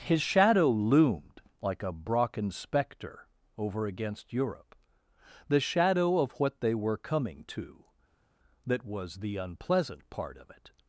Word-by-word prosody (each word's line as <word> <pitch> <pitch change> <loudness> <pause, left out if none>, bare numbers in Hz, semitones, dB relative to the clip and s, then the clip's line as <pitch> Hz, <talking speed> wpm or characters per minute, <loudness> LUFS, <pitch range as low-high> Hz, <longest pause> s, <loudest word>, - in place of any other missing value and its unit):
His 165 -2 +2
shadow 195 - +6
loomed 110 - +3 0.2
like 95 0 -4
a 95 -2 -4
Brocken 105 +3 -1
specter 140 +6 -4 0.3
over 105 0 -3
against 105 +3 -7
Europe, 125 -2 -4 0.7
the 145 0 +4
shadow 175 +3 +3
of 130 - 0
what 140 -1 -1
they 115 -1 +1
were 110 0 -1
coming 125 - -4
to, - - -11 0.8
that 125 0 -1
was 100 -6 -8
the 100 0 -6
unpleasant 130 - -2
part - - -9
of - - -22
it. - - -25
115 Hz, 140 wpm, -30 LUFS, 105-150 Hz, 0.8 s, shadow